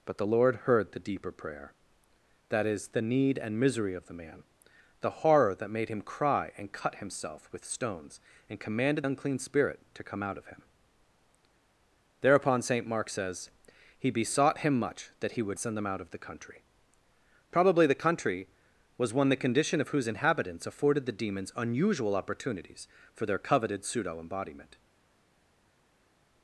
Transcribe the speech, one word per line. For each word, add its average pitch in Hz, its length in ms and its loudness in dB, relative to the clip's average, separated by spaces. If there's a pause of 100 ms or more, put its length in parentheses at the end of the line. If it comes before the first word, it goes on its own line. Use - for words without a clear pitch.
But 95 120 -8
the 101 100 0
Lord 120 300 4
heard 110 360 2
the 101 60 -8
deeper 92 320 -6
prayer, 73 420 -12 (760)
that 107 160 2
is, 107 240 -2
the 120 120 0
need 131 360 2
and 113 220 -4
misery 117 340 2
of 90 140 -10
the - 60 -14
man, 82 300 -14 (580)
the - 200 -2
horror 143 340 6
that 101 140 -8
made 110 200 -2
him 107 120 -6
cry 117 560 0
and 101 140 -10
cut - 240 -6
himself 90 560 -10
with - 140 -12
stones 87 540 -6 (300)
and 104 100 -10
commanded 135 440 0
unclean 139 380 -2
spirit 113 420 0 (140)
to - 80 -16
come 101 200 -6
out 98 140 -6
of - 100 -16
him. - 160 -20 (1600)
Thereupon, 131 420 6
Saint 117 240 -2
Mark 110 220 -4
says, 92 420 -6 (480)
"he 131 120 0
besought 139 480 2
him 143 200 0
much - 400 -6
that 107 140 -4
he 117 100 -2
would 98 160 -4
send 110 180 -4
them 104 100 -4
out 95 140 -4
of 87 100 -14
the - 80 -12
country." - 440 -16 (880)
Probably 170 360 6
the 135 80 6
country 113 540 0 (480)
was 120 160 0
one 135 160 4
the 131 80 4
condition 147 440 2
of - 80 -2
whose 135 180 0
inhabitants 110 600 -2
afforded 143 400 2
the 123 60 -4
demons 98 420 -6
unusual 120 600 0
opportunities 95 720 -6 (260)
for - 120 -6
their 98 140 0
coveted 107 460 0
pseudo 90 340 -4
embodiment. 82 600 -10 (1700)